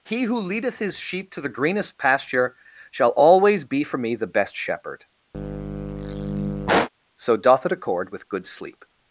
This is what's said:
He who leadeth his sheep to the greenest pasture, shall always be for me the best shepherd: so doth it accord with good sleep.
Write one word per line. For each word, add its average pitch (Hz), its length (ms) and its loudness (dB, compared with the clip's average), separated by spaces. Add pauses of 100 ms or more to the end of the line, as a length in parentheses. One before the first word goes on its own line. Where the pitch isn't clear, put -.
He 240 200 -4
who 233 160 -2
leadeth 214 400 -6
his 196 180 -4
sheep 185 340 -8
to 175 100 -12
the 135 140 -8
greenest 175 440 -2
pasture, 131 560 2 (340)
shall 120 220 4
always 185 540 6
be 135 180 -2
for 147 140 -4
me 120 180 -2
the 110 120 -4
best 98 280 0
shepherd: 78 520 -8 (2000)
so - 180 2
doth 123 300 4
it - 80 0
accord 95 360 -4
with - 200 -14
good 92 180 -4
sleep. - 380 -6 (260)